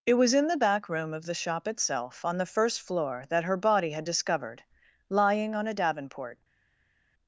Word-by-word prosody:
It 240 - +5
was 250 0 +6
in 285 +2 +5
the 345 +1 +1
back 205 -7 +2
room 160 -1 -3
of 155 +1 -9
the 175 - -3
shop 165 +1 -3
itself 140 - -2
on 175 +1 -1
the 185 - 0
first 225 +4 +1
floor 145 -9 -4
that 170 0 +1
her 190 +3 0
body 195 -4 +3
had 155 +2 -7
discovered, 170 +1 -2 0.5
lying 205 +2 +3
on 210 +1 -2
a 220 - -3
davenport. 155 -8 -4
180 Hz, 190 wpm, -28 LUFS, 160-215 Hz, 0.5 s, was